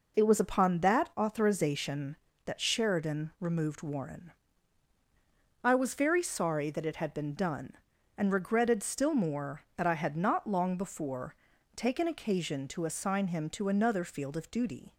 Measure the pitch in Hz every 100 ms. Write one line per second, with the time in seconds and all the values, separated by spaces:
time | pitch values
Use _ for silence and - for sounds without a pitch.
0 | _ - 214 214 190 - 185 170 185 247
1 | 330 - 214 214 208 202 156 143 - 143
2 | 139 147 _ _ - - - - 226 175
3 | 156 151 156 _ 175 165 156 147 156 143
4 | - - 175 - _ _ _ _ _ _
5 | _ _ _ _ _ _ 240 254 262 -
6 | 294 349 339 - 170 156 147 151 156 -
7 | 156 151 147 143 185 139 131 - _ _
8 | _ - 202 196 175 226 240 233 - -
9 | 277 294 165 143 143 139 _ - 175 160
10 | 160 151 202 302 220 190 185 180 196 -
11 | 147 127 135 - _ _ _ - 233 254
12 | 339 311 - 185 160 143 135 - 165 -
13 | 196 196 196 170 156 - 196 202 233 196
14 | 175 - 139 156 - 226 240 123 -